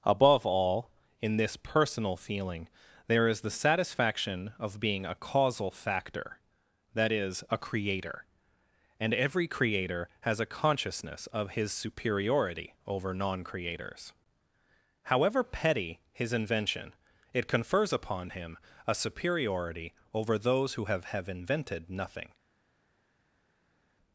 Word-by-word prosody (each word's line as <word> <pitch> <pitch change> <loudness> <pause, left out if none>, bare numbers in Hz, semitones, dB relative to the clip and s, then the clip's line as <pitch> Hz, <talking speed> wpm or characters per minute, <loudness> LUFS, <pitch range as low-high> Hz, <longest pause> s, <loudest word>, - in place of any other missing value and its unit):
Above 135 +5 +8
all, 95 +5 +2 0.3
in 110 -1 +1
this 110 -1 +1
personal 115 - +2
feeling, 90 -4 -6 0.4
there 115 0 +6
is 110 -2 +1
the 110 - -3
satisfaction 115 - +2
of 105 -2 -6
being 100 -3 0
a 90 -1 -5
causal 130 -8 +2
factor, - - -4 0.5
that 110 0 +3
is, 95 -4 0
a 115 - +3
creator, 100 -7 -3 0.7
and 110 +1 +1
every 145 +7 +3
creator 95 - 0
has - - 0
a - - +1
consciousness 150 -3 -1
of 105 -3 -4
his 105 0 -1
superiority 105 -1 0
over 95 -1 -3
non 95 -1 -2
creators. 85 -1 -8 0.9
However 200 - +4
petty 125 - 0
his 120 +5 -3
invention, 110 -3 0 0.4
it - - +1
confers 185 - +3
upon 90 -2 -3
him 85 -3 -10 0.3
a - - +3
superiority 90 - -1 0.2
over 110 0 +1
those 130 +4 +2
who 110 - -4
have 95 -4 -2
have 100 -2 -5
invented 90 - -3
nothing. 95 0 -7
105 Hz, 120 wpm, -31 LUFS, 95-120 Hz, 0.9 s, Above